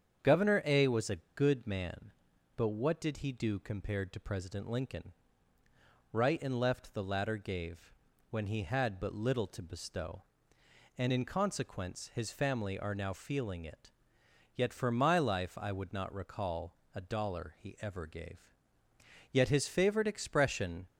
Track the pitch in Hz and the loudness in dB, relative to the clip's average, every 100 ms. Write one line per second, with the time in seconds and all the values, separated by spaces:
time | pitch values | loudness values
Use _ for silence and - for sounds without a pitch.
0 | _ _ 135 160 208 202 151 143 139 117 | _ _ 4 6 6 4 4 6 6 4
1 | - 90 _ - 143 131 - 95 87 85 | 0 -6 _ 2 4 4 0 -2 -2 -6
2 | 107 _ _ _ _ - 113 107 139 165 | -14 _ _ _ _ -2 0 2 0 0
3 | 156 143 143 127 113 101 - 101 - 101 | -2 -2 -6 0 0 0 -4 -6 -2 -4
4 | 92 - - 98 92 101 92 120 131 82 | -4 -8 -6 -4 -4 -8 -4 -4 -4 -8
5 | 92 - _ _ _ _ _ _ - _ | -12 -20 _ _ _ _ _ _ -20 _
6 | _ 110 127 165 135 123 123 127 - 107 | _ 2 2 2 0 2 2 0 -4 -6
7 | 95 98 104 107 101 92 85 85 - _ | 0 0 0 -2 -2 -4 -4 -10 -18 _
8 | _ _ _ 110 104 110 87 131 123 92 | _ _ _ -4 -2 -2 0 0 0 -2
9 | 101 101 117 127 98 - 85 85 - 95 | -6 -2 0 0 -2 -6 -10 -10 -6 -6
10 | 85 95 _ _ _ _ _ - - - | -6 -8 _ _ _ _ _ -20 -18 -4
11 | 127 127 123 185 202 - 123 - 90 - | 0 0 0 0 0 -2 -6 -6 -8 -8
12 | - - 110 - 139 127 101 95 104 101 | -8 -6 -6 -2 -2 0 -2 -4 -4 -2
13 | 98 95 - 143 113 87 80 - - _ | -4 -6 -4 -4 -4 -6 -10 -14 -20 _
14 | _ _ _ _ _ - 123 - 127 117 | _ _ _ _ _ -2 -2 2 0 4
15 | 143 175 127 95 90 - 104 95 95 98 | 6 6 4 2 -2 -4 -4 -4 -4 -4
16 | 95 98 90 - 95 82 85 _ _ 104 | -4 -6 -8 -4 -2 -2 -6 _ _ -14
17 | 90 110 107 87 82 - 98 - 107 90 | -6 -4 -2 -4 -8 -12 -16 -8 -8 -8
18 | 80 82 82 85 - _ _ _ _ _ | -10 -10 -12 -14 -20 _ _ _ _ _
19 | - - - 131 127 143 - - 190 214 | -20 -20 0 4 6 4 2 4 4 4
20 | 214 - - 147 135 - 92 85 90 | 0 -2 0 4 4 2 -2 -4 -10